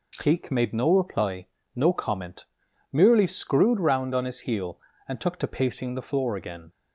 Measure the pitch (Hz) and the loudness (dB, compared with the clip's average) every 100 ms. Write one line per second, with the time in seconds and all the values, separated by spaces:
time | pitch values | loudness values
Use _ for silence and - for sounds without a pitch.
0 | _ - 147 170 - 127 120 110 135 190 | _ -2 0 0 0 0 0 0 2 2
1 | 185 - 101 92 - _ _ 120 151 - | 2 -2 -2 -4 -14 _ _ 0 0 2
2 | - 98 87 - - _ _ _ _ 135 | -4 -4 -6 -10 -20 _ _ _ _ 4
3 | 208 233 190 - - 139 220 220 165 131 | 6 6 2 -2 0 2 4 2 0 0
4 | 131 127 127 120 - 110 90 87 _ _ | 0 -2 -2 -6 -2 -2 -2 -8 _ _
5 | - 127 180 - - - 131 - 127 127 | -10 -4 -4 -2 -6 -2 -2 -2 -6 -6
6 | - 139 127 101 87 85 85 _ _ | -4 -2 -2 -4 -8 -12 -14 _ _